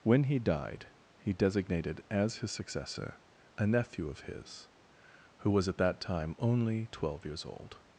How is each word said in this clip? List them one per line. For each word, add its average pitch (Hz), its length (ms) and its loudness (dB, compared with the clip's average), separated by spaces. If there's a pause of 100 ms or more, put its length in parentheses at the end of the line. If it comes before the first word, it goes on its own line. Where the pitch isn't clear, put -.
When 127 200 8
he 135 160 2
died 78 480 -2 (320)
he - 120 -2
designated 90 760 2
as 107 280 0
his 107 120 -6
successor - 720 -8 (380)
a 104 80 4
nephew 107 420 0
of - 120 -10
his, - 480 -14 (680)
who 104 140 0
was 98 160 4
at 92 100 -2
that 92 240 2
time 82 360 -2
only 113 520 0
twelve - 360 -6
years 76 180 -8
old. - 360 -14 (180)